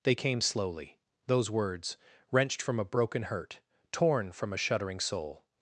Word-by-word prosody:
They 130 - +5
came 125 -2 0
slowly, 95 -8 0 0.3
those 125 -4 +3
words, 95 -6 -2 0.3
wrenched 130 +1 +4
from 130 -4 -1
a 105 - 0
broken 115 +3 +1
hurt, - - -7 0.3
torn 135 - +3
from 100 +3 -5
a - - -5
shuddering 100 -5 0
soul. 85 - -3
110 Hz, 160 wpm, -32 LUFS, 95-125 Hz, 0.3 s, They